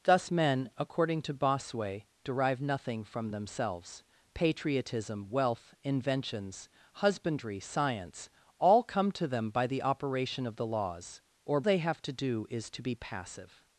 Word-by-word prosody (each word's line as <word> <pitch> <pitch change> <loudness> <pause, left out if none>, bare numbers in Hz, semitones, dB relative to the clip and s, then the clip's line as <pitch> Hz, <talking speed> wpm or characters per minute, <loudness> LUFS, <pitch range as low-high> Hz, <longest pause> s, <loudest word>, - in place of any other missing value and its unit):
Thus 185 0 +6
men, 135 -8 +3
according 165 +2 +1
to 150 - -3
Bossuet, 120 -7 -1 0.2
derive 130 -1 +1
nothing 135 -5 -2
from 115 +1 -6
themselves; 105 -4 -5 0.3
patriotism, 120 - -1
wealth, 120 -2 0
inventions, 130 -7 -2 0.2
husbandry, 155 - 0
science 120 - -2 0.3
all 200 +8 +9
come 200 -4 +1
to 180 -3 -2
them 115 -5 -2
by 125 +2 +2
the 130 -1 -2
operation 130 -2 0
of 110 - -7
the 120 - -3
laws, 105 -6 -4 0.2
or 145 0 +2
they 200 -2 +5
have 165 -2 -1
to 145 - -5
do 125 -5 -2
is 115 -3 -5
to - - -8
be 125 -1 -2
passive. - - -11
130 Hz, 145 wpm, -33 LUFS, 110-145 Hz, 0.3 s, all